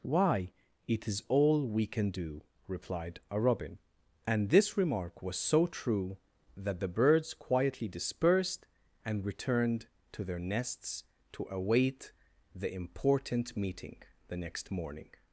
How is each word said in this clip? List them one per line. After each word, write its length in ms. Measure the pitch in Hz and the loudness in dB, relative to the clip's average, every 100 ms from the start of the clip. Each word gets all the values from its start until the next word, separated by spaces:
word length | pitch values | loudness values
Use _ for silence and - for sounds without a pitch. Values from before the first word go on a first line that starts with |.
"Why, 500 | - 160 190 110 92 _ _ _ - | 0 2 2 2 -2 _ _ _ -2
it 200 | 110 - | -2 -2
is 160 | 101 - | -6 2
all 400 | 135 147 151 131 | 4 6 4 2
we 180 | 107 | 0
can 240 | 107 113 101 | 0 0 0
do," 340 | 92 82 76 - _ - | 0 -6 -8 -14 _ -8
replied 520 | 92 - 87 85 82 _ | -8 -4 -4 -4 -10 _
a 100 | 104 | 0
robin; 380 | 123 110 78 92 _ _ _ _ | 2 2 -4 -10 _ _ _ _
and 240 | - 110 101 | -2 0 6
this 260 | 160 214 | 4 4
remark 460 | - 180 107 87 - | 0 0 0 -4 -6
was 160 | 92 - | -6 -6
so 300 | - 156 170 | 2 4 4
true 500 | - - 104 92 95 _ _ _ - | -2 0 0 0 -6 _ _ _ -6
that 240 | 101 90 | -4 -2
the 80 | 95 | -2
birds 460 | 95 135 160 160 | 4 4 4 0
quietly 560 | - - 127 139 - 107 | -14 -2 0 0 -2 -6
dispersed 760 | 131 - - 165 185 185 - _ _ _ _ | -6 -8 0 4 4 0 -8 _ _ _ _
and 220 | 113 104 | -4 -2
returned 600 | 98 - - 120 120 117 - _ _ | -4 -4 0 2 2 0 -6 _ _
to 100 | - | -8
their 160 | 92 87 | -4 -4
nests 640 | 90 104 127 - - - _ _ _ | -2 -2 -4 -8 -10 -12 _ _ _
to 140 | - - | -10 -6
await 640 | 95 95 120 131 131 - _ _ _ _ | -4 2 4 4 -2 -20 _ _ _ _
the 180 | 90 95 | -6 -6
important 840 | 92 87 - 139 139 - 123 120 - | -4 -8 0 2 2 0 -4 -2 -4
meeting 440 | 98 - 85 - - _ - | -4 -4 -12 -14 -20 _ -8
the 80 | 90 | -6
next 340 | 82 - - | -6 -8 -6
morning. 380 | 95 78 76 - - _ | -6 -4 -10 -14 -20 _